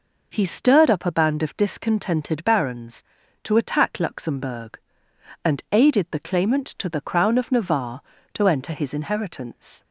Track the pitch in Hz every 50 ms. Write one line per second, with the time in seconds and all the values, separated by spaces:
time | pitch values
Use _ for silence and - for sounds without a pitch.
0 | _ _ _ _ _ _ - - 196 175 - - - 247 262 302 320 269 208 175
1 | - 180 165 165 160 156 151 151 156 147 - - 208 190 - - - 226 220 208
2 | - - 170 156 151 - 160 143 - 220 226 202 151 127 123 120 117 117 - -
3 | _ _ _ _ _ _ _ _ _ - 214 226 226 - - 302 262 - - -
4 | 175 - - - - 165 143 135 135 131 123 117 113 113 - - _ _ _ _
5 | _ _ _ _ _ - - _ _ 165 147 - _ _ - 220 269 302 - 208
6 | 170 _ - 151 _ - - 175 185 208 254 285 262 - - - - 175 - -
7 | _ - - - 180 214 233 247 240 - 254 240 196 175 160 139 127 120 117 131
8 | _ _ _ _ _ _ _ - 208 196 156 135 131 - 160 - 156 127 - 151
9 | 156 - 208 214 220 175 - - 127 120 - _ - - - - _ _